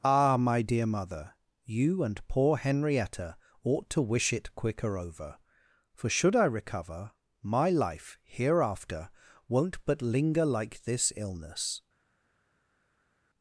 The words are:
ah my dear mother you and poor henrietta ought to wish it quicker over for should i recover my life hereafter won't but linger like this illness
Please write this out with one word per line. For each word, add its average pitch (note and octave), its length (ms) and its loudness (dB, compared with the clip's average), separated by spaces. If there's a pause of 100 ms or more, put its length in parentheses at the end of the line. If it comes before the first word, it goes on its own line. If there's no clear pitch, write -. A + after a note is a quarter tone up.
ah C3+ 320 6
my A#2+ 280 4
dear A2+ 240 0
mother F#2+ 480 -6 (280)
you C#3 400 0
and G#2+ 240 -4
poor C#3 300 4
henrietta C#3 800 -2 (260)
ought C3 280 0
to D#3+ 100 2
wish A#2+ 320 0
it - 220 -8
quicker G#2+ 420 -4
over D#2+ 400 -10 (560)
for - 160 -4
should F#3 260 4
i A3+ 100 6
recover G2 680 -6 (300)
my B2 260 2
life A2 540 -2
hereafter A#2 880 -2 (360)
won't C#3 380 0
but C#3+ 160 0
linger D3+ 440 2
like A2 400 -2
this A#2+ 300 0
illness F#2 680 -8 (1600)